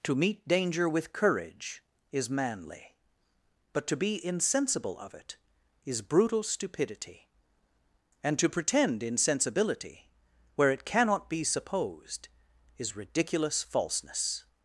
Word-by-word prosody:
To 145 -3 +1
meet 200 +8 0
danger 175 -1 +2
with 160 0 -2
courage 185 - -1 0.3
is 135 -4 -1
manly, 125 - -6 0.7
but - - -3
to - - +1
be 195 -2 -2
insensible 190 +11 +1
of - - -14
it - - -14 0.5
is 125 -5 -3
brutal 220 - +3
stupidity; 195 -2 -5 0.9
and 145 +1 0
to 165 - +4
pretend 245 - +2
insensibility 120 - +1 0.5
where 140 -1 +6
it 135 - -2
cannot 215 -3 +2
be 160 -1 -2
supposed - - -3 0.5
is 110 - -4
ridiculous 155 - -1
falseness. - - -2
165 Hz, 115 wpm, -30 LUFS, 135-200 Hz, 0.9 s, where